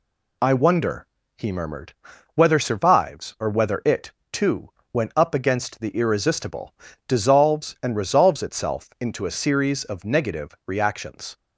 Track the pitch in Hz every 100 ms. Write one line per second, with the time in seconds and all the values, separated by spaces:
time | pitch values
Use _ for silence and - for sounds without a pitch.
0 | _ _ _ _ 131 131 165 180 98 62
1 | _ _ _ _ 110 90 80 73 - _
2 | - - _ - 165 156 - 110 170 160
3 | 76 78 - - 110 104 110 147 147 139
4 | - _ _ - 202 104 107 _ _ 123
5 | 110 - 165 143 131 127 - - 110 110
6 | 117 104 143 - 95 - 50 _ - -
7 | - 127 104 139 151 151 - - 127 104
8 | 95 135 185 135 98 - 85 69 - _
9 | 120 104 92 - 147 139 139 139 - 98
10 | 104 147 120 78 73 - - 98 104 -
11 | - - - - _